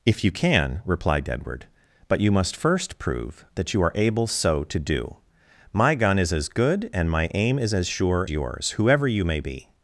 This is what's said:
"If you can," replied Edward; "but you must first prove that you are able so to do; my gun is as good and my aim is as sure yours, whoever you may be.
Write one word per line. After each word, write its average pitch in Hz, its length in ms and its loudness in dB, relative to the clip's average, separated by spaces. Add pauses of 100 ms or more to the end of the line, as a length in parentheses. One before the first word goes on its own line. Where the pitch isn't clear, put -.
"If - 180 2
you 98 80 4
can," 87 540 0
replied 78 440 0
Edward; 64 380 -8 (400)
"but 95 120 2
you 104 120 4
must 95 260 2
first 180 400 -2
prove 62 560 -6
that - 200 -4
you 98 100 2
are 85 100 2
able 110 320 0
so 78 380 0
to - 160 -4
do; 71 380 -4 (540)
my 123 220 2
gun 107 240 2
is 90 160 2
as 76 160 -2
good 175 420 0
and 82 180 0
my 82 260 0
aim 117 240 0
is 110 140 -2
as 90 140 0
sure 90 420 0
yours, 69 480 -4
whoever 139 300 2
you 104 180 0
may 80 140 0
be. 69 320 -8 (140)